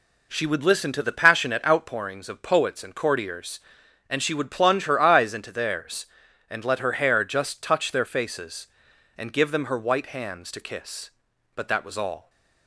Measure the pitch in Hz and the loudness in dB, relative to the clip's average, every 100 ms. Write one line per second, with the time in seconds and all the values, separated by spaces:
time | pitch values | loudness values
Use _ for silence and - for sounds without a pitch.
0 | _ _ _ - 156 151 151 190 156 139 | _ _ _ -4 0 2 4 2 2 -2
1 | 120 - 165 165 131 117 151 160 - 117 | -4 6 6 6 0 -2 2 2 2 -6
2 | 98 98 98 104 - 180 113 - 98 - | -6 -10 -12 -12 2 2 2 -2 -14 -4
3 | 156 131 98 87 - - _ - _ _ | 0 0 -2 -10 -12 -14 _ -20 _ _
4 | _ 135 - 151 135 - 185 196 160 143 | _ -4 -2 -2 -4 2 4 4 0 4
5 | 156 160 113 107 98 107 117 87 - - | 6 6 4 -4 -8 -4 -4 -4 -6 -12
6 | - _ _ _ _ 113 117 127 127 - | -12 _ _ _ _ -6 -2 0 0 0
7 | 139 113 101 143 143 - - 156 - 135 | 2 2 2 -2 -2 -8 0 0 0 -2
8 | 117 135 117 - 82 - - _ _ _ | 0 -2 -4 -8 -12 -14 -16 _ _ _
9 | _ - 117 139 151 151 127 127 110 135 | _ -12 -4 0 2 0 -2 -2 0 0
10 | - 135 110 87 87 110 - 90 - - | -2 -8 -8 -8 -12 -14 -10 -10 -10 -14
11 | - _ _ _ _ - - 107 76 95 | -14 _ _ _ _ -12 -2 -2 -2 -6
12 | 98 80 _ _ _ _ | -6 -8 _ _ _ _